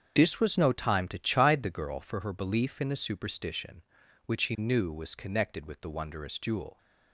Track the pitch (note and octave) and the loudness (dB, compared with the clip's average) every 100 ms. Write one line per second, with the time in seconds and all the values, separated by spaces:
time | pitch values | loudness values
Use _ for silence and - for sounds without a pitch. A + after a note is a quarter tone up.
0 | _ - D#3+ - A3 - D3 - - G2 | _ 4 4 4 2 4 4 2 2 2
1 | F2+ - - - C#3 D3+ G#2 E2+ D2 C#2+ | 0 -4 0 4 6 4 0 -4 -4 -6
2 | - G2+ G2+ F2+ F#2+ A2+ C3 - C#3 C#3 | -6 -6 -4 -4 0 0 0 -2 -4 -2
3 | - G2+ G#2 - E2+ - - - _ _ | -4 -4 -6 -6 -6 -6 -10 -18 _ _
4 | _ _ - A2+ - A2 A2 B2+ F2+ D#2 | _ _ -6 -2 -2 -2 2 2 2 -4
5 | D#2+ - F#2+ G#2+ G2+ - D2+ D2 E2 D#2 | -8 -8 -2 0 0 -4 -10 -10 -8 -6
6 | D#2 D#2+ C#2+ - - G#2+ - - _ _ | -6 -8 -8 -6 -2 -4 -4 -14 _ _
7 | _ | _